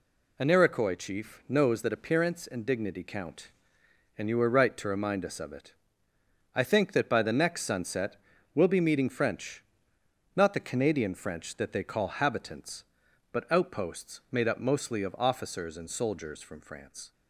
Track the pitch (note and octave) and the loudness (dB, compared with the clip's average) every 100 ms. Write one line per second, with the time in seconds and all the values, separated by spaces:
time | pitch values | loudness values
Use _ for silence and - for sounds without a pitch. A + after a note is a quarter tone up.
0 | _ _ _ _ C3+ F3+ E3+ - G#2 F2+ | _ _ _ _ 4 6 6 4 0 -2
1 | - G2 G#2+ - - C3+ C#3 A2+ A#2 G#2 | -6 -8 -8 -18 0 4 4 4 -2 -4
2 | - E3 E3+ F3 - B2 G#2+ B2+ G#2 F2+ | 0 2 2 -2 -10 -6 -2 0 -2 -6
3 | F2 G#2 E2 - - _ _ _ _ _ | -8 -8 -8 -12 -20 _ _ _ _ _
4 | _ - G#2+ A#2 A#2+ C3 B2+ - G#2 G2 | _ -6 -2 2 4 4 4 0 -4 -2
5 | G#2 G2+ E2+ - D2+ C#2+ - _ _ _ | 0 -2 -4 -8 -10 -12 -18 _ _ _
6 | _ _ _ _ _ - B2+ G#3+ G3 C#3 | _ _ _ _ _ -2 4 4 4 2
7 | - A#2 A2 A#2+ E3+ - - G2 E2+ - | 4 2 4 2 0 -2 -4 -4 -2 -4
8 | G2 - _ _ _ C3+ F3+ F#3+ E3 D3 | -4 -6 _ _ _ 2 4 4 4 2
9 | B2+ - C#3 E2+ - - _ _ _ _ | 0 0 -2 -2 -12 -16 _ _ _ _
10 | _ _ _ - G3 - - B2+ C#3 D3+ | _ _ _ 4 4 2 -2 2 4 4
11 | G#2 F2+ G#2 E2+ - - G#2+ G2+ F#2 A2 | 0 -2 -6 -6 -10 -6 -4 -4 -4 -4
12 | F#2 - C#3+ G#2+ - D2 - - _ _ | -4 0 0 0 -8 -14 -14 -16 _ _
13 | _ _ _ A#2+ - E3+ F3+ - F2 - | _ _ _ -6 0 0 0 -4 -6 -8
14 | - - _ B2 A2+ - A#2 C#3+ - A2 | -16 -20 _ 0 0 0 0 -2 -2 -4
15 | G2 - B2 B2 - - E2 D#2+ E2 - | -4 0 0 0 -8 -8 -8 -10 -10 -4
16 | A#2 F#2 D#2 C#2+ - D2+ - D2 C#2 - | -2 -4 -8 -12 -14 -18 -16 -18 -16 -18
17 | - _ | -20 _